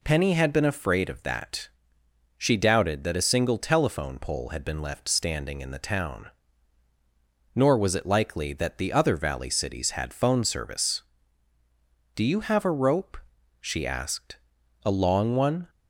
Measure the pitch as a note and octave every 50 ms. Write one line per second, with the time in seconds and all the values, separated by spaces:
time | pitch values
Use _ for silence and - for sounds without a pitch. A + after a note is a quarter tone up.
0 | _ - D3+ D#3+ F#3 G3 F3+ D#3+ E3 D3 D3 D#3 D3+ D3 - - - G2 F2 F#2
1 | F#2 - C2 - - C2+ B1 A#1 - _ - - - - _ _ _ _ _ _
2 | _ _ _ _ _ _ _ _ - - A#2+ G2 G2 G#2+ A2+ A2+ G2 D#2+ D2+ C#2+
3 | D2 F2 E2+ F2+ - - - B2 B2+ B2 A#2 A2 - - D#3+ E3 D3+ A2+ - -
4 | C#2+ C2+ C2+ - - - D2+ C2 B1 B1 D2+ D#2 C#2 D2+ D#2 D#2 D2+ C#2+ C#2+ -
5 | _ - - - - E2+ D#2+ D2 C#2 C#2 C#2+ C#2 C2 C2+ C2+ C2+ - - G#2+ F#2+
6 | F2 D2+ B1 G#1 G#1+ - _ _ _ _ _ _ _ _ _ _ _ _ _ _
7 | _ _ _ _ _ _ _ _ _ _ _ A#2 C3 C#3+ C3+ A2+ G2+ F#2+ F2 -
8 | - F2+ G2+ G#2+ A2 - - - D2+ C#2+ D2 - E2+ - - - F#2 - - C#3
9 | D#3+ D3+ G2 D2+ D2+ D2+ C#2 B1 C2 B1+ - - - C2+ B1 B1 A#1+ - - -
10 | B1+ B1 - - A#2+ B2 C3 B2+ A2 - - - - - - - - - - -
11 | _ _ _ _ _ _ _ _ _ _ _ _ _ _ _ _ _ _ _ _
12 | _ _ _ - G#2+ B2+ F3 G#3+ G#3+ - G#3+ G#3 - F#3+ D#3+ C#3 C3 C3 D3 F#3
13 | F#3 _ - - - - _ _ _ _ _ _ - - - E2+ C#2+ B1+ C2 B1+
14 | C2+ - - - _ _ - _ _ _ _ _ _ _ _ _ _ G#2+ G2 F#2+
15 | F#2+ F2+ F#2 G2 G#2+ A#2 A#2+ B2+ C3+ C#3+ D#3 F3 F3 _ _ _ _